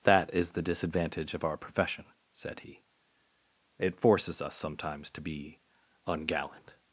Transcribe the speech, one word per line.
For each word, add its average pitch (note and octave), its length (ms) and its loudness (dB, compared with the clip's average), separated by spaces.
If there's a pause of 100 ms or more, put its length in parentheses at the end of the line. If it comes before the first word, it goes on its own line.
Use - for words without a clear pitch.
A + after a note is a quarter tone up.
"That F#2+ 300 6
is F2 180 2
the - 100 -2
disadvantage E2 720 -2
of D#2+ 100 -4
our D2+ 140 0
profession," - 480 -2 (260)
said - 300 -12
he. - 240 -20 (920)
"It F#2 220 -2
forces G2 420 4
us C#2+ 140 -6
sometimes D2+ 560 -8
to - 100 -12
be D2+ 380 -10 (480)
ungallant." D#2 680 -6 (180)